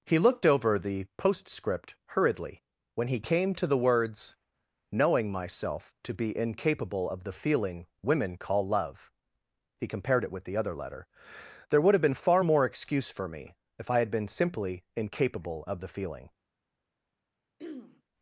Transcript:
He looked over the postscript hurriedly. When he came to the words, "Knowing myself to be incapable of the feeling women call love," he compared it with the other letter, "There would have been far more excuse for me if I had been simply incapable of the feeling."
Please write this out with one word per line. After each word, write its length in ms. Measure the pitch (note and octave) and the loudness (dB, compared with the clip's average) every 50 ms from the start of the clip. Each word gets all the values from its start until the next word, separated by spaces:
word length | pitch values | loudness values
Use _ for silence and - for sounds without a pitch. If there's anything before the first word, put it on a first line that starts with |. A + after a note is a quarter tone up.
| _ | _
He 100 | - E3 | 4 4
looked 300 | D#3+ F3+ A#3 B3+ - - | 6 6 6 4 6 4
over 320 | E3 C#3+ C3 A2+ A2 G#2 G2+ | 6 6 6 4 2 2 2
the 300 | F2 G2+ G2 G2 F#2+ _ _ | 0 -2 -4 -4 -6 _ _
postscript 760 | - - G3 G3 - - - - - - G#2+ F#2 F2 - - - _ _ | 0 0 0 0 0 -6 -12 -12 -6 -2 -2 -2 -2 -6 -14 -20 _ _
hurriedly. 580 | - - - F#3 C3+ A2 F2 E2+ C#2+ - - _ _ _ _ _ _ _ | -4 0 2 2 2 2 -2 -8 -10 -10 -16 _ _ _ _ _ _ _
When 140 | - A#2+ A#2+ | -4 -2 -2
he 100 | C3 A2+ | -2 -4
came 340 | - - E3+ E3+ F#3 G3 F#3 | 0 0 2 2 2 0 -2
to 140 | - F#3 | -2 0
the 100 | D3 C#3 | 0 2
words, 580 | B2+ A#2+ B2+ B2 A#2 A2+ A2+ A2 - - - - _ _ _ _ _ _ _ _ _ _ _ | 4 4 4 4 4 2 -2 -6 -12 -16 -16 -18 _ _ _ _ _ _ _ _ _ _ _
"Knowing 400 | G2+ G#2+ C#3 E3+ E3 B2+ A2 G#2 | 0 2 2 4 4 2 0 -2
myself 640 | G2 F#2 F2+ F2+ - - - F2+ D2+ - - - _ _ | -4 -4 -6 -6 -6 -4 -4 -4 -4 -6 -8 -16 _ _
to 140 | - - G2+ | -10 -10 -6
be 200 | F#2+ A2+ A2 - | -4 -4 -4 -2
incapable 720 | - A#2 A#2 A2 - - D#3+ D3+ - A#2+ F#2 G2+ F#2+ F2+ | -2 -2 -2 -4 -2 -2 -2 -2 -2 -4 -6 -4 -4 -4
of 180 | D#2+ F2 F#2 F#2 | -4 -6 -6 -8
the 100 | G2+ F#2 | -10 -10
feeling 520 | - - D3+ D3+ B2+ G#2 F#2+ F2 F2 F2 _ _ _ | -4 -2 0 0 2 0 -2 -6 -8 -14 _ _ _
women 380 | - A2+ D#3 D#3 G#2+ F#2 F2 F2+ | -2 0 0 0 0 -4 -4 -10
call 280 | - - G2 G#2 G2 | -4 0 0 0 2
love," 460 | F#2+ G#2+ G2+ E2+ C#2+ C#2 - - _ _ _ _ _ _ _ _ _ _ _ _ _ _ | 2 0 0 0 -2 -8 -16 -20 _ _ _ _ _ _ _ _ _ _ _ _ _ _
he 100 | _ B2 | _ -8
compared 380 | G2+ - G2+ - - C3 B2 G2+ | -6 -6 -6 0 0 0 0 0
it 80 | D2+ | -2
with 120 | E2+ F#2 - | -6 -10 -8
the 120 | - F#2+ | -4 -4
other 180 | G#2+ G#2+ G2 E2+ | -2 -2 -4 -6
letter, 320 | D2 C#2+ B1+ C#2 C2 - _ _ _ - - - - - - - - - _ | -6 -8 -10 -10 -12 -16 _ _ _ -20 -20 -20 -18 -18 -20 -20 -20 -2 _
"There 100 | D3+ D3 | 2 6
would 140 | D3+ G3 G3+ | 6 6 6
have 120 | F3+ D3 | 6 4
been 80 | D3 C3+ | 2 2
far 300 | - - F3+ F3 F#3 | 2 4 4 4 6
more 240 | F3+ E3 D#3 D3 C3 | 6 4 4 4 4
excuse 420 | A#2 - - - - D3 C#3 B2+ - | 2 0 -6 -6 -2 -2 -2 -2 -4
for 180 | - - F#2+ | -6 -6 -6
me 280 | F2 D#2+ D2+ C2 - - _ _ _ _ - | -6 -6 -10 -12 -14 -18 _ _ _ _ -12
if 100 | - - | -4 0
I 120 | B2 A#2+ | 2 2
had 100 | A#2+ G#2+ | 2 2
been 180 | G2+ A2 G#2+ G2+ | 0 -2 -2 -4
simply 560 | - - E3+ F3 F3 A2+ G2+ F#2 F#2 F2 _ _ _ | 0 0 0 0 0 -4 -4 -4 -6 -8 _ _ _
incapable 680 | A#2+ A2 G#2+ - - C#3+ B2 - G2+ E2 F2 D#2+ D#2 D2+ | -6 -6 -4 0 0 -2 0 0 -6 -8 -6 -8 -8 -6
of 160 | - G2+ F2 | -6 -6 -6
the 80 | F#2 F2+ | -8 -10
feeling." 400 | - G#2 G2 E2+ D2 C2 B1+ - _ _ _ _ _ _ _ _ _ _ _ _ _ _ _ _ _ _ _ _ _ _ _ _ _ _ D#4+ E4 D4+ B3+ G#3 E3+ _ _ _ _ _ _ | -6 -6 -6 -6 -6 -10 -14 -20 _ _ _ _ _ _ _ _ _ _ _ _ _ _ _ _ _ _ _ _ _ _ _ _ _ _ -14 -12 -12 -14 -16 -18 _ _ _ _ _ _